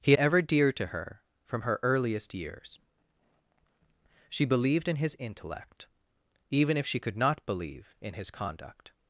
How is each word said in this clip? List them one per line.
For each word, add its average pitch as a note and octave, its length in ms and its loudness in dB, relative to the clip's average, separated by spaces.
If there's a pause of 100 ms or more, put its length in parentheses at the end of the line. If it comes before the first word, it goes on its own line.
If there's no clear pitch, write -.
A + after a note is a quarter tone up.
He C#3 120 6
ever D3 280 6
dear D3 320 4
to F#2+ 140 -4
her - 340 -8 (260)
from - 160 -6
her A2+ 200 -2
earliest B2 520 0
years. - 440 -10 (1500)
She - 160 0
believed C3 440 2
in E3 80 -2
his D3+ 220 -2
intellect, - 680 -12 (640)
even D3 260 4
if C#3+ 100 0
she B2 120 -2
could G#2 180 -4
not C3+ 300 0
believe F2 540 -6
in G2 140 -10
his F#2 160 -8
conduct. - 600 -10 (180)